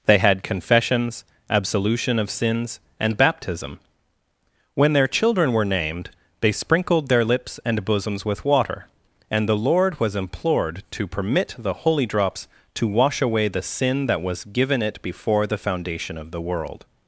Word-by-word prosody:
They 105 - +8
had 95 -1 +4
confessions, 120 +4 +1 0.2
absolution 105 +3 +1
of 105 -2 -1
sins, 115 +1 -2 0.2
and 110 -1 0
baptism. - - +1 0.9
When 145 +2 +4
their 135 -2 +5
children 175 - +2
were 110 -2 +2
named, 90 -3 -2 0.3
they 110 - +4
sprinkled 165 - +1
their 120 -2 +5
lips 125 +2 -1
and 110 -4 -1
bosoms 100 -1 -2
with 105 +3 -3
water, 140 -4 +1 0.4
and 110 0 0
"the 110 - +3
Lord 170 - +2
was 110 -3 0
implored 95 - -2
to 100 -5 -4
permit 100 - -1
the 100 -5 -5
holy 155 -6 +2
drops 100 -4 -1 0.3
to 115 - 0
wash 125 +9 +2
away 110 -5 +2
the 95 -1 -4
sin 135 +4 -1
that 90 - 0
was 90 -1 -5
given 125 +4 0
it 105 -1 -4
before 105 +3 -1
the 105 - -2
foundation 90 -5 -4
of 80 +1 -12
the 85 -1 -7
world." 85 -1 -6
110 Hz, 160 wpm, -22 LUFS, 95-125 Hz, 0.9 s, They